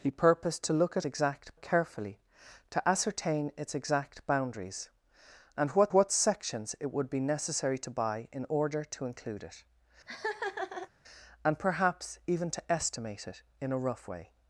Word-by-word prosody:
He 140 - +2
purposed 165 +3 +4
to 160 - +2
look 175 +4 +3
it 185 - 0
exact 145 0 -1
carefully, 110 - -1 0.5
to - - 0
ascertain 165 -6 +2
its 150 - -6
exact 145 0 -1
boundaries 120 -10 -2 0.7
and 145 0 +2
what 200 0 +6
what 195 +1 +6
sections 125 - +2
it 140 - -3
would 140 -1 -2
be 135 - -1
necessary 145 -1 0
to 125 -1 -8
buy 115 -1 -2
in 130 -2 -6
order 150 0 +1
to 150 -2 -8
include 115 -4 -8
it, 80 0 -15 1.8
and 155 0 +3
perhaps 180 -1 +1
even 175 0 0
to 165 - -4
estimate 115 -10 -1
it 90 - -13 0.2
in 135 -1 -3
a - - +1
rough 125 -4 -3
way. 90 -8 -11
145 Hz, 155 wpm, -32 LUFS, 125-165 Hz, 1.8 s, what